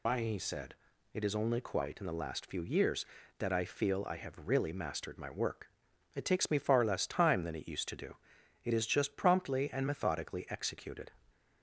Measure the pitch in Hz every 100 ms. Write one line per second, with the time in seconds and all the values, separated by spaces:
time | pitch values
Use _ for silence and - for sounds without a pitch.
0 | 120 123 113 104 - 80 67 - _ _
1 | _ 113 101 107 113 117 - - 71 -
2 | 95 82 71 - - 95 87 165 143 71
3 | - - - _ 101 90 92 - 101 95
4 | - 85 90 85 80 131 87 92 78 -
5 | - 73 69 78 110 - - _ _ _
6 | _ - - 185 - 147 - 131 110 95
7 | - - 170 110 82 80 - 76 - -
8 | - - _ - _ _ 120 113 113 143
9 | 143 - 185 180 156 131 139 131 135 147
10 | 98 80 80 92 - - - - - 67
11 | - - _ _ _ _